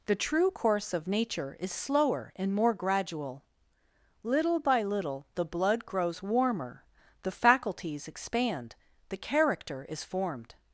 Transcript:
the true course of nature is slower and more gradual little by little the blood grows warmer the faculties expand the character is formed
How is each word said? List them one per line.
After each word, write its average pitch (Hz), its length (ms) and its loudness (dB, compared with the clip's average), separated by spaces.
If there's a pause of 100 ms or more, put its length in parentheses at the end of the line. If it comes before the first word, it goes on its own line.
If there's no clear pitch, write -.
the 208 80 4
true 330 340 2
course 214 460 0
of 160 120 -2
nature 190 540 -2
is 185 120 -4
slower 269 600 0
and 196 200 -2
more 226 180 4
gradual 170 680 -2 (800)
little 320 360 2
by 262 240 4
little 185 520 -2
the 175 100 0
blood 196 400 0
grows 175 380 -2
warmer 208 640 0 (380)
the 190 100 -2
faculties 185 760 2
expand 165 680 -4 (340)
the 196 80 -6
character 233 680 0
is - 160 -8
formed 156 520 -4 (200)